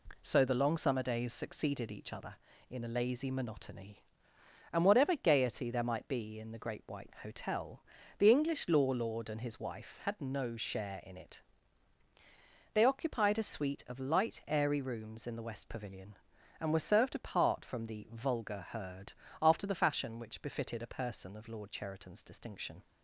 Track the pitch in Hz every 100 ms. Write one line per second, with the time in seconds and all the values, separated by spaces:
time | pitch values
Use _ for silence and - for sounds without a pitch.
0 | - - - 147 131 123 139 160 147 131
1 | 127 120 120 - 131 - 147 135 113 107
2 | - 104 92 92 _ - _ 127 117 120
3 | 123 123 135 131 120 110 - - 98 104
4 | _ _ _ _ - - - 170 180 220
5 | 285 330 175 143 123 - 120 120 120 113
6 | - 123 107 107 110 113 117 110 - 101
7 | - - 107 - - 131 80 120 _ -
8 | - - 202 262 311 302 - 156 135 127
9 | 113 113 110 107 120 - 101 92 - -
10 | - 208 135 139 123 117 - 117 101 95
11 | 98 90 76 - _ _ _ _ _ _
12 | _ _ - - - - _ 214 240 277
13 | 311 - 208 214 214 - 139 143 - 131
14 | 135 165 220 - - 151 147 147 131 113
15 | 110 110 - 113 113 104 - 110 101 95
16 | 95 101 _ _ - - 156 160 - 214
17 | 262 - - 180 135 - - 120 113 107
18 | 107 113 135 120 110 101 90 113 95 92
19 | 98 - - - 156 165 196 185 170 -
20 | 120 113 110 - 143 - - 113 117 -
21 | 123 - 95 104 113 113 101 - 101 98
22 | 95 85 - - 110 98 - 85 - _